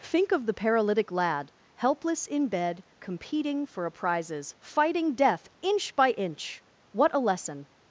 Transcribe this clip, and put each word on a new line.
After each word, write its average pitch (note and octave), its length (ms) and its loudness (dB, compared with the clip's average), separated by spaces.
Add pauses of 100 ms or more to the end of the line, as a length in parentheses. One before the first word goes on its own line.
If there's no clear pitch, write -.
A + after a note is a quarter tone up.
Think F#4+ 300 0
of C#4+ 140 0
the G#3+ 80 0
paralytic G#3+ 580 2
lad, E3 400 0 (240)
helpless D4+ 500 0
in C#4+ 220 0
bed, F3 360 -2 (160)
competing C#4+ 640 -4
for F3+ 200 -6
a E3 60 -4
prizes, E3 680 -4
fighting D#4+ 540 0
death A3+ 340 2 (140)
inch G4 340 -2
by C4 160 4
inch! - 520 -6 (280)
What C4+ 220 2
a C#4+ 60 2
lesson! F3+ 480 -2 (240)